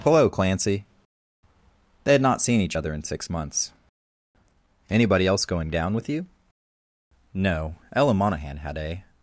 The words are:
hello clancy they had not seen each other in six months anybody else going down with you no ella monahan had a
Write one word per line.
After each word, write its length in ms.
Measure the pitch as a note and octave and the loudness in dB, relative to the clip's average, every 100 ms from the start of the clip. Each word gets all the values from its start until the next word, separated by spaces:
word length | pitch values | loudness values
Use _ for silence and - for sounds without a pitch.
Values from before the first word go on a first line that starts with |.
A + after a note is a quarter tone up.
hello 260 | D3 D#3+ A2+ | 6 6 4
clancy 580 | - F#2+ F#2+ G#2+ G2+ - _ _ _ _ _ _ _ _ _ _ _ | 2 0 0 -2 -4 -6 _ _ _ _ _ _ _ _ _ _ _
they 80 | - | 2
had 100 | C#3 | 4
not 180 | C3 - | 4 0
seen 180 | - A#2 | 0 0
each 160 | F2 | 0
other 220 | E2 D#2 | -2 -4
in 80 | D2+ | -6
six 260 | - D2+ - | -8 -10 -6
months 440 | E2+ D2 - - _ _ _ _ _ _ _ _ _ _ _ _ | -6 -6 -6 -8 _ _ _ _ _ _ _ _ _ _ _ _
anybody 380 | G#2+ A2 F#2+ F#2 | 2 4 4 4
else 180 | G2 | 0
going 260 | - F2 D#2+ | -2 -4 -2
down 220 | E2 E2+ | -2 -2
with 160 | A2 B2 | -4 -4
you 180 | D3+ F#3 _ _ _ _ _ _ _ _ _ _ | -6 -8 _ _ _ _ _ _ _ _ _ _
no 460 | F#2 F#2+ D#2+ D#2 E2 _ | -2 0 0 -4 -10 _
ella 240 | A#2+ C#3+ | 0 2
monahan 440 | G2 G#2 D#2+ D2 D2 | 4 2 -2 -8 -10
had 200 | D2 D2+ | -10 -8
a 240 | D#2 F2+ - _ | -8 -8 -14 _